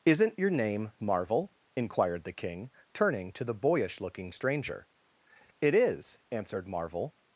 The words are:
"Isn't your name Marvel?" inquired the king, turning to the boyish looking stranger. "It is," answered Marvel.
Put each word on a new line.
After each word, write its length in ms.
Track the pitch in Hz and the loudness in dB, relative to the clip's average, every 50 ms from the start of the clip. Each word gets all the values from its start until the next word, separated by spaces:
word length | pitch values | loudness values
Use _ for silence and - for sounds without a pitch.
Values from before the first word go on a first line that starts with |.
| _ | _
"Isn't 340 | 165 156 156 220 - - - | 4 6 6 4 2 2 0
your 100 | 185 196 | 0 2
name 440 | 185 135 110 104 104 104 110 110 _ _ | 2 2 2 2 0 -2 -4 -6 _ _
Marvel?" 520 | 110 104 98 90 92 - - 131 190 196 _ _ _ _ _ | 0 0 2 2 2 2 0 0 0 -2 _ _ _ _ _
inquired 480 | 131 120 107 - - 98 90 87 87 80 | -4 -4 0 2 2 2 2 2 -4 -6
the 80 | 95 87 | -10 -10
king, 380 | - - 90 85 90 107 131 _ - _ _ _ | -6 -6 -6 -6 -6 -10 -12 _ -20 _ _ _
turning 400 | - 214 202 143 98 90 92 - | 2 2 2 2 -2 -4 -8 -8
to 100 | - 127 | -6 -6
the 120 | 117 113 | -6 -4
boyish 440 | 101 131 143 175 151 104 90 - - | 0 2 2 2 2 0 -2 -4 -8
looking 320 | 98 90 - - 92 90 | -8 -8 -8 -8 -10 -10
stranger. 580 | - - - 131 143 147 127 - - 50 - _ _ _ _ _ _ _ _ _ - - - _ _ _ | -8 -4 -2 -2 0 0 -4 -6 -8 -10 -12 _ _ _ _ _ _ _ _ _ -20 -20 -20 _ _ _
"It 120 | - 147 143 | 2 4 6
is," 460 | 214 247 208 92 71 - - - _ _ _ | 6 4 4 0 -2 -8 -14 -16 _ _ _
answered 360 | 123 110 95 - 110 98 90 | -6 -6 -6 -6 -8 -8 -6
Marvel. 480 | 95 95 85 85 85 87 87 110 151 _ _ _ _ _ | -4 -6 -4 -4 -4 -4 -4 -6 -6 _ _ _ _ _